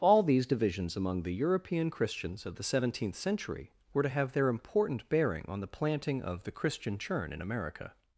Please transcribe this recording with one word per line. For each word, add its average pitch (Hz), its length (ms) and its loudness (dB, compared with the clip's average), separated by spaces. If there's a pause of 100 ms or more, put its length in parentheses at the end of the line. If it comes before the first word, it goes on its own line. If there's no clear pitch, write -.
All 208 220 8
these 131 240 4
divisions 95 500 0
among 92 240 0
the 90 120 -4
European 165 580 0
Christians - 560 -4
of 87 80 -8
the - 80 -10
seventeenth 120 520 0
century - 560 -4 (220)
were 143 80 2
to 143 80 0
have 135 240 0
their 139 160 2
important 131 640 0
bearing 139 400 2
on 98 100 -4
the 98 80 -4
planting 147 540 -2
of 90 240 -6
the - 80 -6
Christian 113 440 -4
churn 98 360 -4
in 78 80 -8
America. 90 540 -6 (240)